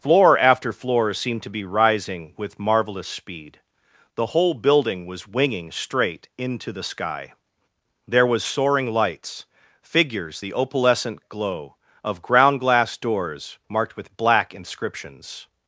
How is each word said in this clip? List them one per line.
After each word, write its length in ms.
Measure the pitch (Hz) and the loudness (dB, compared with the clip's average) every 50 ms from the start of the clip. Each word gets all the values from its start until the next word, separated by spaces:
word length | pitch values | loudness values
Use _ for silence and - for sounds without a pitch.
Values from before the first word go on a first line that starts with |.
Floor 340 | - 139 165 190 196 170 139 | 4 6 6 8 8 8 6
after 380 | - 117 131 123 - - 123 104 | 8 6 6 4 4 2 -8 -8
floor 400 | _ - 127 123 120 113 107 95 | _ -4 0 2 2 2 0 -2
seemed 300 | - - 127 117 113 - | -4 -6 -6 -6 -6 -8
to 60 | 107 | -8
be 120 | 101 107 98 | -8 -8 -8
rising 720 | 90 92 107 110 113 110 104 95 - 95 85 80 78 _ | -4 0 4 4 4 4 2 -2 -6 -10 -10 -10 -14 _
with 220 | - 104 98 - | -10 -10 -10 -8
marvelous 500 | - 104 107 110 113 104 107 98 95 90 | -6 0 2 2 2 2 0 -6 -10 -10
speed; 520 | - - - _ - 90 80 76 76 _ _ _ _ _ _ _ _ _ _ _ _ _ | -10 -14 -14 _ -14 -14 -14 -16 -18 _ _ _ _ _ _ _ _ _ _ _ _ _
the 100 | - 117 | -4 -4
whole 300 | 110 - 165 180 180 156 | 0 0 0 2 2 -2
building 500 | 120 98 139 147 147 120 113 98 90 87 | 0 2 4 4 4 4 2 -4 -6 -8
was 220 | 87 92 90 - | -10 -12 -12 -12
winging 440 | 101 98 123 139 139 113 90 82 80 | -6 -2 -2 0 0 -2 -6 -8 -10
straight 560 | - - - - - 131 117 92 82 - - _ _ - | -10 -12 -10 -4 -2 0 0 0 -2 -8 -18 _ _ -8
into 320 | 127 127 127 113 - 135 | -6 -6 -6 -6 -8 -10
the 100 | 101 92 | -10 -10
sky. 520 | 90 - - - 92 82 76 71 69 65 _ _ _ _ _ _ _ _ _ _ _ _ _ _ _ | -10 -12 -10 -8 -8 -8 -8 -8 -12 -16 _ _ _ _ _ _ _ _ _ _ _ _ _ _ _
There 180 | - 117 123 123 | 0 2 4 4
was 180 | 123 120 110 - | 4 2 0 -2
soaring 480 | - - 143 135 139 139 139 131 120 | -4 -2 0 0 2 2 0 -2 -2
lights, 540 | 110 113 110 92 76 _ - - - - - _ _ _ _ _ _ _ _ | 0 0 0 0 -2 _ -16 -16 -16 -16 -20 _ _ _ _ _ _ _ _
figures 580 | _ - 170 170 139 113 101 85 80 78 - | _ 0 0 0 0 -4 -8 -8 -8 -10 -10
the 140 | 101 98 - | -10 -6 -4
opalescent 760 | 117 131 131 - 135 123 123 120 - - 120 104 - _ | -4 -4 -2 -2 2 2 2 2 2 -2 -8 -8 -10 _
glow 480 | _ - 104 104 98 92 80 73 69 _ _ _ _ _ _ | _ -8 -6 -4 -4 -4 -6 -10 -14 _ _ _ _ _ _
of 200 | - 107 101 87 | -6 -6 -6 -6
ground 400 | - - 123 123 135 143 143 123 | -2 2 4 6 6 6 4 2
glass 340 | 127 127 123 120 117 113 - | 2 2 4 4 2 0 -4
doors 640 | - - 120 110 98 90 82 76 - - - - _ _ | -8 -4 -2 -2 -2 -4 -6 -8 -12 -14 -18 -18 _ _
marked 300 | _ 104 113 113 - - | _ -2 -2 -2 -2 -6
with 180 | - 92 - _ | -14 -14 -14 _
black 380 | - 113 113 117 107 98 _ - | 0 4 4 4 4 2 _ -10
inscriptions. 960 | 92 90 - - - 113 104 - - - 73 69 64 - - - - - _ _ _ _ | -18 -14 -16 -10 -8 -8 -8 -8 -10 -16 -16 -18 -18 -18 -18 -18 -18 -20 _ _ _ _